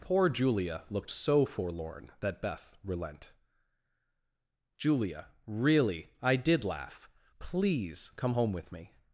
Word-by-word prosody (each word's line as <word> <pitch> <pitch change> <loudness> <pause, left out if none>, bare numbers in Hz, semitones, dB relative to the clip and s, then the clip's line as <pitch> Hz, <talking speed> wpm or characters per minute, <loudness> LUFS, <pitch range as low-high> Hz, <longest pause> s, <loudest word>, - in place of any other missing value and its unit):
Poor 185 0 +4
Julia 110 - 0
looked 100 -1 -4
so 145 -2 +5
forlorn 85 - -7
that - - -3
Beth - - -7
relent. 85 -6 -7 1.4
"Julia, 130 - 0 0.2
really 110 - +3
I 130 0 +5
did 160 +3 +3
laugh. - - -7 0.3
Please 165 - -1
come 125 -1 -1
home 120 -3 +2
with 90 -4 -7
me." - - -15
120 Hz, 120 wpm, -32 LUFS, 90-145 Hz, 1.4 s, so